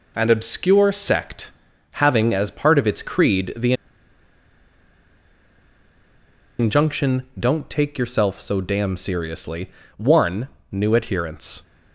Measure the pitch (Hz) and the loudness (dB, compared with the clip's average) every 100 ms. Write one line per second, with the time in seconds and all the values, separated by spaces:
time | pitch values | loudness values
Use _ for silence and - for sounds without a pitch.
0 | _ - 113 110 - - 185 196 202 190 | _ -2 2 2 0 -4 2 4 4 0
1 | - 87 - - - _ _ _ _ - | 0 0 -2 -12 -12 _ _ _ _ 0
2 | 147 123 113 98 104 - 151 151 110 98 | 2 4 2 2 -2 0 2 4 2 -2
3 | - - 151 95 95 - 120 127 _ _ | -4 0 2 2 -2 -2 0 -2 _ _
4 | _ _ _ _ _ _ _ _ _ _ | _ _ _ _ _ _ _ _ _ _
5 | _ _ _ _ _ _ _ _ _ _ | _ _ _ _ _ _ _ _ _ _
6 | _ _ _ _ _ - 113 143 156 - | _ _ _ _ _ -2 0 2 0 0
7 | 139 127 - - 117 156 - - 147 - | -2 -2 -4 -2 -2 -2 -4 -4 -4 -2
8 | 120 - 104 - - 98 92 101 98 92 | -2 0 0 -2 -4 -4 -2 -2 -2 -4
9 | - 90 80 80 - 82 87 - - - | -4 -4 -4 -8 -8 -8 -10 -14 -20 -4
10 | 110 160 92 95 131 - _ 98 107 117 | 2 4 2 -4 -8 -14 _ -2 2 0
11 | - 90 82 78 - - _ _ _ | 0 -4 -4 -10 -12 -12 _ _ _